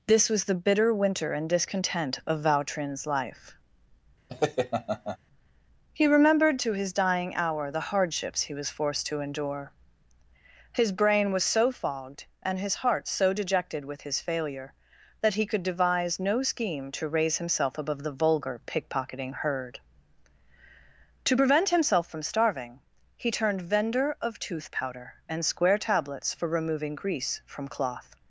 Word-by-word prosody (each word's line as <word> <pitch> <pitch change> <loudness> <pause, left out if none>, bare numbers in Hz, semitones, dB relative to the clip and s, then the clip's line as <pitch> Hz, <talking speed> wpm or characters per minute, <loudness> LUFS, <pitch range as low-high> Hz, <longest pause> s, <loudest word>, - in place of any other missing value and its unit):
This 220 +1 +7
was 210 -3 +2
the 190 -3 0
bitter 205 +4 +4
winter 195 -7 0
and 150 +2 -3
discontent 175 -4 0
of 160 -1 -1
Vau 150 -2 +4
trin's 140 -1 -5
life. 140 -3 -4 2.4
He 305 -1 +4
remembered 305 0 +7
to 230 -3 +1
his 195 -2 -3
dying 180 -2 +1
hour 155 -4 -1
the 160 +2 -3
hardships 190 -5 0
he 150 - -9
was 145 0 -4
forced 145 -2 -2
to 150 -1 -4
endure. 145 -1 -5 1.0
His 230 -5 +2
brain 210 0 +4
was 185 -2 +2
so 230 +3 +4
fogged, 135 - -7 0.2
and 190 0 -2
his 200 0 -1
heart 245 -4 0
so 190 -1 +2
dejected 185 -7 -1
with 145 0 -10
his 145 -1 -1
failure, 150 -6 -4 0.5
that 215 -3 +3
he 215 0 +1
could 200 -4 -2
devise 180 -1 +1
no 205 +7 +1
scheme 170 - -2
to 155 +2 -4
raise 160 0 +2
himself 170 -5 0
above 150 -1 -4
the 155 -1 -4
vulgar 150 -4 0
pickpocketing 135 -3 -4
herd. 135 -4 -4 1.5
To 255 - +4
prevent 275 +8 +5
himself 285 - +3
from 155 -1 -8
starving, 140 - 0 0.4
he 235 - -1
turned 210 -4 0
vendor 225 +10 +1
of 235 -1 -4
tooth 160 -4 -6
powder 125 -1 -6
and 160 0 -2
square 180 +5 +4
tablets 145 - -1
for 170 - -3
removing 155 -2 -2
grease 175 -5 -3
from 140 -1 -9
cloth. 130 -3 -5
170 Hz, 150 wpm, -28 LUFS, 145-210 Hz, 2.4 s, This